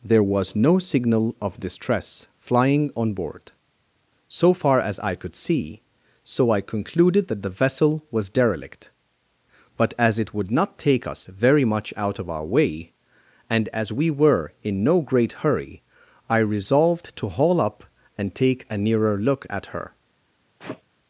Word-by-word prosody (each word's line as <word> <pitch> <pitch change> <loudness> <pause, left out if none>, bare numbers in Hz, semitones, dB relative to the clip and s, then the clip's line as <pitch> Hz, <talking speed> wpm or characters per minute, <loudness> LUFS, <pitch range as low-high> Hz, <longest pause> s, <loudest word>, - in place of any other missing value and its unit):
There 110 -2 +5
was 100 -1 -1
no 160 - +5
signal 120 -10 +1
of - - -6
distress - - -4
flying 140 +4 +2
on 115 -2 -1
board, - - -9 0.8
so 175 +1 +4
far 145 -8 +3
as 105 -5 -3
I - - -3
could - - -11
see, - - -3 0.4
so 130 -3 +1
I 110 -3 +3
concluded 170 - +1
that 100 -3 -5
the 95 -2 -6
vessel 150 +6 +1
was 110 -4 -3
derelict; 105 - -1 0.9
but - - +1
as 115 -2 +3
it 110 - -3
would 105 -2 -4
not 195 - 0
take 130 -4 +2
us - - -1
very 125 +10 +3
much 110 -2 -2
out 100 -1 -3
of 90 -3 -7
our 75 -1 -6
way, 80 +1 0 0.5
and 115 -1 0
as 110 -2 -4
we 155 +4 0
were 150 -1 +3
in 100 -1 -3
no 175 +7 +4
great 125 -5 +1
hurry, 70 - -2 0.4
I 115 - +3
resolved 135 - +1
to 110 - -5
haul 160 - +2
up 105 -4 -3 0.3
and 100 -3 -4
take 130 +2 0
a 105 - -3
nearer 110 -1 +1
look 135 +6 -1
at - - -6
her. - - -10
115 Hz, 160 wpm, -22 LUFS, 105-140 Hz, 0.9 s, There